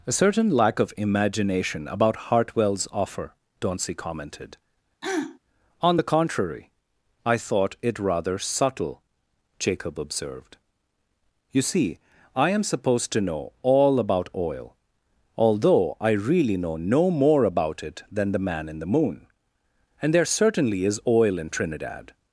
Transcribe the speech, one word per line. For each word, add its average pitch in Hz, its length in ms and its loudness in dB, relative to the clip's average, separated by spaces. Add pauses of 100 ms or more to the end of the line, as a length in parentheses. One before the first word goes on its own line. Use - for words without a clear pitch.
"A 139 40 -4
certain 208 380 2
lack 113 300 4
of 113 180 0
imagination 101 880 -2
about 110 440 -2
Hartwell's 107 600 0
offer," 90 440 -6 (240)
Dauncey 92 360 -4
commented. 76 640 -12 (1200)
"On 175 160 4
the 160 80 0
contrary, 151 680 -2 (540)
I 117 120 2
thought 98 440 0
it 117 160 -2
rather 92 400 -2
subtle," - 640 -4 (560)
Jacob 82 420 -4
observed. 69 580 -10 (920)
"You 131 120 2
see, 107 340 -2 (380)
I 151 160 2
am 208 100 0
supposed 131 520 0
to 110 80 2
know 78 320 -6 (100)
all 135 360 4
about 98 360 0
oil, 73 400 -6 (600)
although 110 640 4
I 110 120 2
really 110 460 2
know 85 180 -4
no 123 340 2
more 147 340 4
about 85 380 0
it 92 300 -14
than 101 200 -2
the 95 140 -2
man 80 240 -4
in 78 80 -10
the 85 140 -6
moon. 131 340 0 (720)
And 156 140 0
there 165 120 4
certainly 139 600 2
is 104 220 0
oil 113 320 4
in 80 100 -6
Trinidad." 78 640 -8 (200)